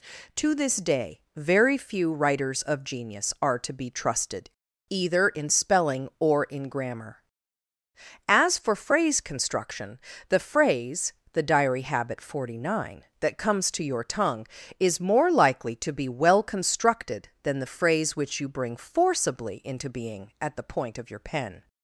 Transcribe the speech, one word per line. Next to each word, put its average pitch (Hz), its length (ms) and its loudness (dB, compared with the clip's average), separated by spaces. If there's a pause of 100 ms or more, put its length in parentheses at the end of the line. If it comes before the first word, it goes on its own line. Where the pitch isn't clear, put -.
(340)
To 302 200 2
this 277 220 0
day 135 440 -2 (140)
very 202 420 4
few 175 340 -2
writers 143 520 0
of 139 200 -2
genius 117 580 -8
are 131 160 2
to - 140 -6
be 127 180 -8
trusted - 600 -4 (400)
either 180 400 2
in 147 200 -4
spelling 147 600 2 (100)
or 147 260 4
in 139 220 -8
grammar. 123 560 -8 (1040)
As 285 300 4
for 214 180 0
phrase 311 460 0
construction, 113 760 -6 (300)
the 185 100 4
phrase 160 760 2 (200)
THE 160 100 0
DIARY 143 400 4
HABIT 127 400 -2
forty 120 460 -6
nine 175 360 -4 (160)
that - 180 0
comes 202 340 0
to 180 120 -6
your 127 200 -2
tongue 135 440 -2 (320)
is 180 200 2
more 226 300 4
likely 135 460 4
to - 180 -6
be 131 160 -4
well 165 320 6
constructed 190 880 -2 (140)
than 139 160 -2
the 127 80 -4
phrase 160 480 0
which 143 240 -4
you 143 80 -6
bring 123 280 -6
forcibly 135 880 0
into 131 280 -8
being 110 400 -10 (100)
at 151 140 -6
the 120 80 -8
point 123 340 -6
of 117 140 -14
your 104 80 -12
pen. 110 420 -8 (220)